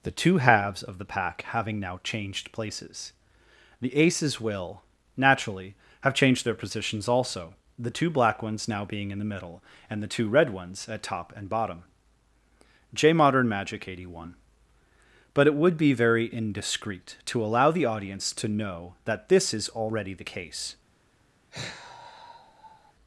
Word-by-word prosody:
The -, -, -6 dB
two 180 Hz, +3 st, +4 dB
halves 100 Hz, -, +5 dB
of 100 Hz, -, -13 dB
the 105 Hz, -, -12 dB
pack -, -, -4 dB
having 110 Hz, -2 st, -3 dB
now 90 Hz, -2 st, -8 dB
changed 100 Hz, -4 st, -5 dB
places, 110 Hz, -3 st, -9 dB, 0.7 s
the 125 Hz, +2 st, -4 dB
aces 155 Hz, -4 st, +3 dB
will, 100 Hz, -5 st, -6 dB, 0.3 s
naturally, 110 Hz, -8 st, +3 dB, 0.3 s
have 135 Hz, 0 st, +2 dB
changed 135 Hz, -2 st, +5 dB
their 115 Hz, -3 st, -1 dB
positions 105 Hz, +1 st, -5 dB
also, 120 Hz, -8 st, 0 dB, 0.2 s
the 120 Hz, 0 st, -6 dB
two 160 Hz, +8 st, 0 dB
black 120 Hz, -9 st, +3 dB
ones 110 Hz, -1 st, -5 dB
now 105 Hz, -3 st, -3 dB
being 100 Hz, 0 st, -7 dB
in 100 Hz, -, -8 dB
the 105 Hz, -, -5 dB
middle, 95 Hz, -3 st, -9 dB, 0.3 s
and 105 Hz, -1 st, -5 dB
the 105 Hz, -, -7 dB
two 115 Hz, 0 st, -2 dB
red 145 Hz, +9 st, +5 dB
ones 95 Hz, -1 st, -10 dB
at 110 Hz, -1 st, -9 dB
top 85 Hz, -, -7 dB
and 100 Hz, -2 st, -13 dB
bottom 105 Hz, -6 st, -3 dB, 1.1 s
j 155 Hz, +1 st, +7 dB
MODERN 140 Hz, -5 st, +6 dB
MAGIC 105 Hz, -1 st, -5 dB
eighty 90 Hz, -2 st, -13 dB
one 85 Hz, +1 st, -15 dB, 1.0 s
but 145 Hz, +1 st, +7 dB
it 150 Hz, -, +7 dB
would 165 Hz, +4 st, +4 dB
be 150 Hz, -3 st, +5 dB
very 115 Hz, -1 st, +3 dB
indiscreet 105 Hz, -4 st, -5 dB
to 120 Hz, -3 st, -2 dB
allow 115 Hz, +7 st, +5 dB
the 165 Hz, +1 st, +1 dB
audience 100 Hz, -4 st, -3 dB
to 120 Hz, -, -4 dB
know 95 Hz, -5 st, -6 dB
that 110 Hz, -1 st, -4 dB
this 190 Hz, 0 st, +5 dB
is 110 Hz, -2 st, -3 dB
already 110 Hz, -3 st, -5 dB
the -, -, -16 dB
case. -, -, -8 dB
110 Hz, 155 wpm, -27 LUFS, 100-125 Hz, 1.1 s, j